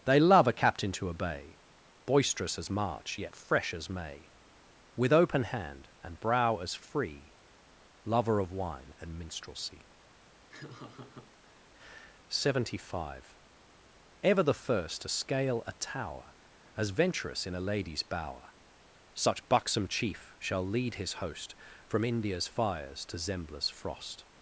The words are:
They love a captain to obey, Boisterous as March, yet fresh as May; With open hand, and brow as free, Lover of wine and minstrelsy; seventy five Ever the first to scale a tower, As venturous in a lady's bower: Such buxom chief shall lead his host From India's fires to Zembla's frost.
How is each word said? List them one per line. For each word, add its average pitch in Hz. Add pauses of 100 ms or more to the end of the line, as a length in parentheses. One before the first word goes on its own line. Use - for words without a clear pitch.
They 135
love 170
a 113
captain 110
to 90
obey, 82 (500)
Boisterous 123
as 87
March, 98
yet 87
fresh -
as 82
May; 80 (640)
With 120
open 127
hand, 73 (120)
and 80
brow 117
as 90
free, 78 (720)
Lover 110
of 92
wine 80
and 82
minstrelsy; - (2500)
seventy 131
five 69 (840)
Ever 190
the 143
first 92
to -
scale 135
a -
tower, 82 (420)
As 107
venturous 143
in 92
a 90
lady's 92
bower: 76 (640)
Such -
buxom -
chief -
shall 95
lead 120
his 90
host - (320)
From 107
India's 107
fires 80
to -
Zembla's 82
frost. - (160)